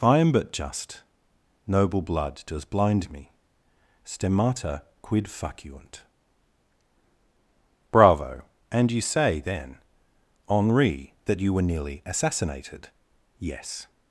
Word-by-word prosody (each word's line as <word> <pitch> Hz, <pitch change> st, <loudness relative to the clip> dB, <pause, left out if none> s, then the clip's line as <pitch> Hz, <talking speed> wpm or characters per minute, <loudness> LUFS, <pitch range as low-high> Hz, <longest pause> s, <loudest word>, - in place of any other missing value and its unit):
"I 120 Hz, +5 st, +7 dB
am 165 Hz, +1 st, +5 dB
but -, -, +1 dB
just; -, -, -8 dB, 0.6 s
noble 100 Hz, -1 st, +2 dB
blood 80 Hz, -4 st, -4 dB
does -, -, -8 dB
blind 100 Hz, -2 st, 0 dB
me. 70 Hz, -2 st, -18 dB, 0.7 s
'Stemmata 95 Hz, -, -1 dB, 0.2 s
quid 105 Hz, -1 st, -1 dB
faciunt?'" 70 Hz, -7 st, -12 dB, 1.9 s
"Bravo! -, -, +7 dB, 0.3 s
and 120 Hz, +1 st, +3 dB
you 120 Hz, -1 st, -1 dB
say, 140 Hz, -, +2 dB
then, 65 Hz, -2 st, -7 dB, 0.7 s
Henri, 105 Hz, -, +2 dB
that 105 Hz, -3 st, 0 dB
you 95 Hz, 0 st, 0 dB
were 95 Hz, -, +1 dB
nearly 75 Hz, -5 st, -3 dB
assassinated?" 90 Hz, -, -3 dB, 0.5 s
"Yes." -, -, -9 dB
95 Hz, 100 wpm, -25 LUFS, 75-115 Hz, 1.9 s, I